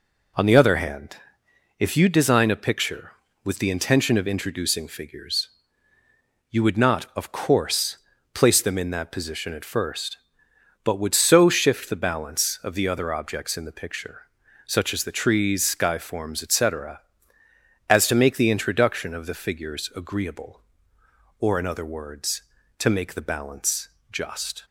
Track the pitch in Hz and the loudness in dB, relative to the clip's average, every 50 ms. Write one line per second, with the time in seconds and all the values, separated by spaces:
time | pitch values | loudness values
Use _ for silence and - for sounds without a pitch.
0 | _ _ _ _ _ _ _ - 101 104 110 139 139 113 87 82 82 76 71 71 | _ _ _ _ _ _ _ 0 4 8 8 8 8 6 4 2 -2 -6 -8 -10
1 | 73 - - - - _ _ _ _ _ _ _ _ _ _ _ 104 98 - 147 | -14 -18 -20 -20 -20 _ _ _ _ _ _ _ _ _ _ _ -2 0 4 4
2 | 175 202 160 160 139 127 123 117 117 107 101 - - - 113 - - - - - | 4 6 4 4 4 6 4 4 4 4 0 0 2 2 2 2 2 -4 -6 -10
3 | - - - _ _ _ _ _ _ 98 98 - 107 95 92 90 - - 131 135 | -14 -18 -20 _ _ _ _ _ _ -6 -2 0 0 0 0 0 2 4 4 4
4 | - - 120 104 90 101 98 95 - 98 85 90 87 - - 85 78 76 - - | 6 4 2 2 2 0 -2 -2 -2 -4 -4 -4 -2 -2 -2 -4 -6 -10 -12 -14
5 | 80 69 - - - - - - - _ _ _ _ _ _ _ _ _ _ _ | -14 -14 -14 -18 -10 -6 -6 -6 -6 _ _ _ _ _ _ _ _ _ _ _
6 | _ _ _ _ _ _ _ _ _ _ - 113 110 110 95 107 123 131 113 87 | _ _ _ _ _ _ _ _ _ _ 0 2 2 2 4 4 4 4 4 0
7 | - - _ 101 - - - - - - 143 104 78 - - - - - - _ | -4 -8 _ -10 -10 -8 -10 -8 2 2 2 2 4 -2 -4 -4 -4 -4 -8 _
8 | _ _ _ _ _ _ _ - 135 120 110 - - 101 92 95 90 90 87 87 | _ _ _ _ _ _ _ 4 4 6 6 4 0 0 -2 -2 -4 -4 -4 -6
9 | 82 - - 95 82 80 78 - - 87 80 76 - - - 120 95 78 71 - | -8 -8 -8 -8 -8 -8 -10 -10 -10 -10 -10 -12 -14 -6 -4 -4 -4 -4 -6 -8
10 | - - - _ _ _ _ _ _ _ _ _ _ _ _ _ _ 110 101 98 | -10 -10 -12 _ _ _ _ _ _ _ _ _ _ _ _ _ _ -2 -2 0
11 | 101 101 - - - - 165 170 175 175 170 - - 143 123 - - - 107 85 | -2 0 0 0 4 6 8 8 8 6 4 4 2 2 0 0 -6 -8 -6 -4
12 | 90 90 82 80 78 73 76 - - - - - - 104 85 98 95 92 90 85 | -4 -4 -4 -4 -8 -8 -4 -4 -4 -4 -4 -8 -10 -8 -6 -4 -2 -2 -2 -4
13 | 87 82 80 78 76 - - 76 73 - - 87 80 78 - - - 85 - - | -4 -6 -6 -6 -8 -8 -10 -10 -8 -8 -8 -8 -10 -12 -12 -12 -12 -12 -10 -12
14 | - - - - - _ _ _ _ _ _ _ _ - - 104 95 - - - | -12 -14 -18 -20 -20 _ _ _ _ _ _ _ _ -2 -2 -2 0 0 -4 -6
15 | - - - - - 123 110 107 101 101 98 92 - - - _ 98 87 85 85 | -8 -6 -8 0 2 2 2 2 2 0 0 0 -2 -2 -2 _ 0 -2 0 -4
16 | - - - 85 80 78 78 - 85 - - - 120 110 85 76 71 73 76 - | -8 -10 -12 -10 -10 -8 -10 -10 -4 -2 0 0 2 0 0 -4 -10 -12 -14 -16
17 | _ _ _ _ _ _ _ _ _ _ _ _ _ _ _ _ _ - 107 107 | _ _ _ _ _ _ _ _ _ _ _ _ _ _ _ _ _ 4 4 4
18 | - - 127 120 127 135 127 - 123 113 110 98 - - 95 104 120 117 - - | 6 4 4 6 4 4 4 4 2 2 2 0 -2 -2 2 2 2 2 2 -4
19 | - 87 82 85 80 85 85 - - 107 87 80 80 78 76 73 - - - 95 | -10 -8 -10 -8 -8 -8 -10 -6 -6 -8 -6 -6 -8 -10 -8 -8 -10 -10 -10 -12
20 | 87 - 101 101 98 85 76 - 71 - - _ _ _ _ _ _ _ _ _ | -12 -6 -4 -4 -4 -4 -8 -12 -16 -16 -20 _ _ _ _ _ _ _ _ _
21 | _ _ _ _ _ _ _ _ 113 107 101 90 90 92 82 85 82 78 80 78 | _ _ _ _ _ _ _ _ 0 0 0 0 0 -2 -4 -6 -8 -8 -10 -10
22 | 76 73 73 73 - - - - _ _ _ _ _ _ _ _ - 120 104 95 | -10 -12 -14 -10 -8 -8 -8 -8 _ _ _ _ _ _ _ _ 2 2 2 2
23 | 90 - - 87 78 - 80 76 71 71 69 69 - - - - - _ _ _ | -2 -6 -8 -10 -6 -6 -6 -6 -8 -12 -14 -6 -6 -4 -4 -4 -10 _ _ _
24 | _ _ - - - - - - - - - - - _ | _ _ -8 -8 -8 -8 -8 -10 -10 -10 -12 -14 -18 _